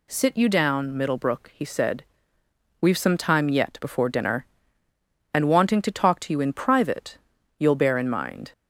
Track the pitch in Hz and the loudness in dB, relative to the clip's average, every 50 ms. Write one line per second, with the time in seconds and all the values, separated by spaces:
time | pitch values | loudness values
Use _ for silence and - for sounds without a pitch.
0 | _ _ - - - 262 - 226 233 233 196 175 156 143 139 139 139 139 135 135 | _ _ -4 0 0 0 2 2 0 2 4 2 2 2 0 0 -2 -4 -4 -4
1 | 135 135 131 123 - 127 117 - - - _ _ 147 - - - 123 110 - - | -2 -2 -2 -2 -2 -2 -2 -2 -8 -20 _ _ -10 -6 -2 -2 -2 -2 -2 -6
2 | - _ _ _ _ _ _ _ _ _ _ _ _ _ _ _ - 175 180 - | -12 _ _ _ _ _ _ _ _ _ _ _ _ _ _ _ 2 2 2 2
3 | - 185 180 175 - - 160 156 151 143 139 139 - - - - - 139 - - | 0 0 0 0 0 0 2 2 2 0 0 0 0 -2 -6 -12 -12 -8 -2 -2
4 | 123 123 - 123 - - 110 123 - _ _ _ _ _ _ _ _ _ _ _ | -2 0 -2 -2 -2 -2 -4 -4 -6 _ _ _ _ _ _ _ _ _ _ _
5 | _ _ _ _ _ _ - 151 151 147 160 175 185 190 220 214 - - - - | _ _ _ _ _ _ -2 0 2 4 4 4 4 4 0 0 -2 -4 -2 2
6 | - 185 175 - - - 160 143 139 139 139 - - - 262 262 220 139 - - | 2 2 2 0 -4 -6 -4 -2 -2 -2 -4 -4 0 2 2 2 2 0 -4 -6
7 | _ - - _ _ _ _ _ _ _ _ _ 147 147 143 139 143 135 127 127 | _ -16 -20 _ _ _ _ _ _ _ _ _ 2 2 4 4 2 2 2 0
8 | 127 127 120 92 67 58 50 50 - - - _ _ | -2 -2 -4 -4 -6 -8 -10 -14 -16 -18 -18 _ _